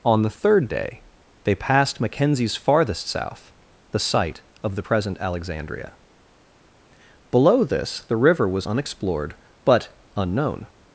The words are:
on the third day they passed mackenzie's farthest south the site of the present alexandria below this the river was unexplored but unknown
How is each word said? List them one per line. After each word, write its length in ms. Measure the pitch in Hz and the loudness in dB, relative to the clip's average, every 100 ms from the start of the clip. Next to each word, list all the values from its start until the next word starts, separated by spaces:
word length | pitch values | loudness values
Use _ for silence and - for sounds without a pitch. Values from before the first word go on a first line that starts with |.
on 180 | 123 110 | 2 2
the 60 | 107 | 2
third 380 | - 208 208 120 | 0 2 2 2
day 360 | 62 50 - - _ _ _ | -4 -6 -10 -20 _ _ _
they 120 | - | -2
passed 440 | 98 - 135 139 - | -2 2 2 2 -2
mackenzie's 560 | 113 - 143 131 113 | -6 0 0 2 0
farthest 520 | - - 151 127 90 - | 0 2 2 2 -4 -6
south 460 | - - - - - _ _ _ | -6 -8 -10 -20 -20 _ _ _
the 80 | 104 | -6
site 420 | - 123 85 - _ _ | 0 0 0 -6 _ _
of 120 | 107 | -6
the 80 | 98 | -6
present 360 | - 110 101 90 | -2 -2 -2 -6
alexandria 720 | 92 87 87 78 78 - - - _ _ _ _ _ _ _ _ _ _ - _ _ | -4 -4 -6 -8 -8 -10 -12 -18 _ _ _ _ _ _ _ _ _ _ -20 _ _
below 340 | 123 147 254 | 4 6 4
this 360 | 175 78 - - | 2 -2 -4 -10
the 160 | - 113 | -4 2
river 300 | 143 165 104 | 4 4 0
was 200 | 95 | 0
unexplored 720 | 95 113 143 - 98 78 73 - _ _ | -2 -4 -4 -6 -4 -4 -6 -12 _ _
but 260 | - 117 - - _ - | 2 2 2 -20 _ -4
unknown 500 | 92 104 147 - 113 _ _ | -2 -2 -2 -6 -12 _ _